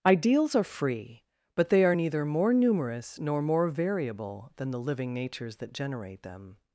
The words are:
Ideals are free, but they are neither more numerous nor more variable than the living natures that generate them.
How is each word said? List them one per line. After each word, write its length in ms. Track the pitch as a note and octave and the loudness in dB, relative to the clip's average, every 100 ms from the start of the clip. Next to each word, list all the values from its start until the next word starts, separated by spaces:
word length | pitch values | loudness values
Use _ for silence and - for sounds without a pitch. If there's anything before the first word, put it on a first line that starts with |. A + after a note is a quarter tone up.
Ideals 520 | F#3 F#3+ A3+ C#4 D#4 | 6 4 6 4 4
are 80 | A#3+ | 0
free, 600 | F#3+ - C#3 A#2 G#2+ A#2 _ _ _ | 0 -2 -2 -2 -10 -18 _ _ _
but 160 | - E3+ | -2 4
they 160 | G3 | 6
are 100 | F#3 | 6
neither 320 | F3 E3 D3+ | 4 0 -2
more 280 | D3 D3+ G#3 | -2 0 2
numerous 680 | B3 B3 G3 B2 A#2 - - | 4 4 2 0 -6 -10 -8
nor 220 | D3 D3 | -4 -2
more 260 | D3+ D#3+ E3+ | 0 2 0
variable 840 | D3+ F3 G3+ C3 G#2 G2+ G2+ A#2+ - | 0 -2 -2 -4 -6 -8 -10 -14 -8
than 120 | C3 | -6
the 100 | B2 | -4
living 320 | B2+ C3 B2+ | -4 -4 -4
natures 440 | B2 B2+ - A#2 | -4 -6 -8 -12
that 180 | A2 A#2 | -10 -12
generate 500 | B2 C#3 B2+ F#2+ F#2+ | -8 -8 -6 -10 -12
them. 360 | F#2+ F#2 G2 F#2+ _ | -14 -14 -16 -20 _